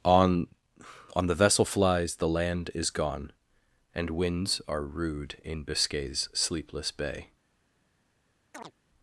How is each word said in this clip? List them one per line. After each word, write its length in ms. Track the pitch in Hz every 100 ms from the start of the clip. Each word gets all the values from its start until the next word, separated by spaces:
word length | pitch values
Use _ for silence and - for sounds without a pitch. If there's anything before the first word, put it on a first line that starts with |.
On, 440 | 90 90 92 87 - _ _ _ - - -
on 120 | - 90
the 80 |
vessel 300 | 82 101 -
flies, 500 | 104 101 95 90 87
the 120 | - 82
land 440 | 85 87 87 85
is 160 | 82 80
gone, 420 | - 76 69 73 _ _ _ _ _ _
And 160 | - 85
winds 520 | 80 87 87 98 - -
are 160 | 76
rude 520 | 73 73 82 73 71 -
in 200 | 78 80
Biscay's 640 | 73 76 - 73 67 71 -
sleepless 580 | - - 80 - 76 -
bay. 380 | - 73 76 - _ _ _ _ _ _ _ _ _ _ _ _ - 226 _ _ _